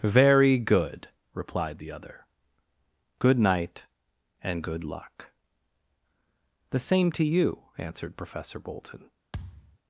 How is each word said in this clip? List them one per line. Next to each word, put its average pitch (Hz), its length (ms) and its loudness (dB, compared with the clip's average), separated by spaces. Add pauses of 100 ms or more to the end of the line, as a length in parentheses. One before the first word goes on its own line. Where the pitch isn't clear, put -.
"Very 135 560 6
good," 92 520 0 (260)
replied 82 420 -6
the 80 140 -12
other. 73 340 -16 (920)
"Good 131 180 4
night 92 480 0 (560)
and 87 220 -4
good 82 220 -6
luck." - 480 -14 (1400)
"The 131 80 -2
same 185 340 2
to 160 120 0
you," 160 400 0 (120)
answered 82 380 -10
Professor - 460 -12
Bolton. - 500 -14 (800)